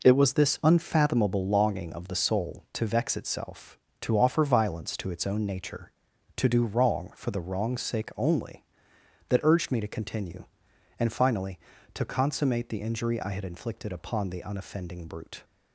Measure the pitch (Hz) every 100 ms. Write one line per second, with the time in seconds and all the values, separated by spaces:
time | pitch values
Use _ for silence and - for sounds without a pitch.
0 | 131 135 139 - 143 - 151 170 - 160
1 | 147 123 104 98 95 101 107 92 87 85
2 | 87 92 - 107 82 - _ - 110 113
3 | - - - - - - - - _ _
4 | - 107 127 - 143 123 107 82 80 -
5 | 95 85 101 107 101 92 - - 90 _
6 | _ _ _ - 123 120 117 110 127 82
7 | 90 - - 101 87 92 113 123 - 113
8 | - - 131 151 85 - _ _ _ _
9 | _ _ _ 123 151 165 - 120 104 -
10 | 107 110 92 87 - _ _ _ _ _
11 | 117 - 127 107 95 92 - - - -
12 | - - 143 - 139 120 117 110 110 113
13 | 117 117 101 95 92 87 117 - 104 90
14 | - 113 98 90 - 101 - 101 87 87
15 | 80 82 - - _ _ _